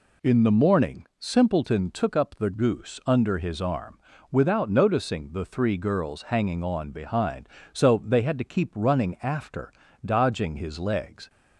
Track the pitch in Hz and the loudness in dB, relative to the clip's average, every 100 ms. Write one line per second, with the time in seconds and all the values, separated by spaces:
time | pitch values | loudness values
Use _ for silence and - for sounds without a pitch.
0 | _ _ 131 120 113 107 156 190 90 - | _ _ 2 6 6 6 6 4 2 -4
1 | - _ - 240 240 180 123 107 90 - | -20 _ -2 2 4 2 0 0 0 -2
2 | 220 - - - 104 104 120 95 - - | -2 0 -4 -4 -6 0 0 -2 -8 -8
3 | - 127 107 95 90 80 92 76 55 - | 0 2 2 0 -4 -4 -4 -6 -10 -20
4 | _ - _ 131 139 220 123 104 208 151 | _ -20 _ 0 2 0 0 2 4 2
5 | - 85 73 87 90 - 120 95 101 98 | -4 -8 -6 -8 -8 -2 0 0 -2 -4
6 | 78 73 - 117 101 85 87 87 73 78 | -4 -10 -4 -2 -2 -2 -4 -6 -8 -12
7 | 76 117 95 67 - - - - 139 110 | -6 -4 -4 -6 -18 -20 -18 2 4 4
8 | 104 120 123 139 123 - 165 107 113 143 | 2 0 0 -6 -6 -4 -4 -2 0 2
9 | 95 - 127 151 - - - _ _ _ | 0 -4 -6 -6 -8 -14 -14 _ _ _
10 | - 107 127 113 95 76 82 76 95 101 | -2 0 0 0 -4 -4 -8 -6 -4 -4
11 | - - - _ _ | -6 -20 -20 _ _